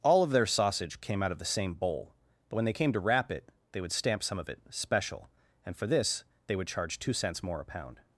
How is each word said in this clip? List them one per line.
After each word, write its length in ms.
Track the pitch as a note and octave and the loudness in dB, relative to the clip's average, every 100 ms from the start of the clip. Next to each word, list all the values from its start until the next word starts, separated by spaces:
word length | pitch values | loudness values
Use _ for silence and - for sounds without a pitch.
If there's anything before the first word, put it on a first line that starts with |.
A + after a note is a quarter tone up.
All 200 | C#3+ F#3 | 6 6
of 80 | E3+ | 6
their 160 | C3 A2 | 4 4
sausage 520 | - G2+ - E2+ - | 4 2 2 -6 -8
came 220 | - G2+ | -4 0
out 100 | F#2+ | 0
of 60 | E2 | -2
the 80 | |
same 300 | F2 - F#2+ | -2 -2 -2
bowl, 400 | E2+ F2+ D2 - _ _ _ _ | -2 -2 -2 -8 _ _ _ _
but 80 | |
when 100 | A2+ | 0
they 80 | A2+ | 0
came 200 | G#2+ D3+ | 2 0
to 80 | G#2+ | 2
wrap 320 | F#2+ B2+ B2 | 2 2 2
it 160 | D2+ - _ _ | -6 -8 _ _
they 80 | F#2+ | -6
would 100 | F2 | -4
stamp 320 | - A#2+ G#2+ | -2 0 0
some 160 | - G2 | -2 -4
of 100 | D2 | -6
it 120 | - - | -10 -12
"special," 580 | - - G#2+ - - - _ _ _ - | -10 0 0 0 -10 -14 _ _ _ -12
and 100 | A2 | -6
for 120 | G#2+ | 0
this 340 | D3 G#2+ - - _ - | 2 0 -4 -10 _ -4
they 80 | |
would 140 | G2 F#2 | -4 -2
charge 320 | - E2+ - | -4 -4 -4
two 120 | - | -4
cents 300 | A#2+ G2 E2+ | -2 -4 -4
more 160 | F#2 E2 | -6 -6
a 60 | |
pound. 340 | C#2 F2+ B1+ B1 _ | -8 -10 -12 -16 _